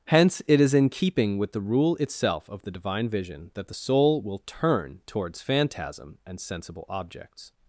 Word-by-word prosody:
Hence 170 +2 +5
it 150 -1 +7
is 140 -1 +5
in 135 -1 +6
keeping 125 - 0
with 105 +1 -3
the 110 - -4
rule 135 +12 +2
itself 145 -2 -2
of 100 -1 -13
the 100 - -9
divine 95 +5 -4
vision 90 -7 -7
that 100 - -10
the - - -15
soul 145 +3 +3
will 100 -2 -9
turn 120 - -1
towards - - -6
phantasm 145 +1 -3
and 90 -1 -13
sensible - - -10
objects. 95 -3 -11
120 Hz, 180 wpm, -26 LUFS, 100-145 Hz, -, it